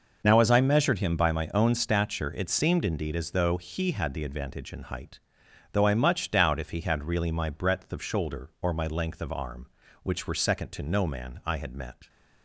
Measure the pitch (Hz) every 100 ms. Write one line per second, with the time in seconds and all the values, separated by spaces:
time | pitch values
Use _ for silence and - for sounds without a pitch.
0 | _ _ 107 113 110 120 135 147 143 98
1 | 90 82 82 80 80 104 117 120 - 104
2 | 104 - 73 - 92 - 160 175 107 78
3 | 78 82 80 92 85 87 - - 185 113
4 | 78 73 73 71 67 69 71 73 65 64
5 | - - _ _ _ - _ 104 104 104
6 | 151 175 - 101 85 73 78 85 90 76
7 | 73 85 85 82 80 73 92 92 - 90
8 | - 104 82 69 67 _ 90 82 80 80
9 | 82 - 73 73 64 62 64 _ - -
10 | - 90 - 80 - 95 76 - 73 101
11 | 87 65 64 64 80 78 67 65 62 -
12 | - _ _ _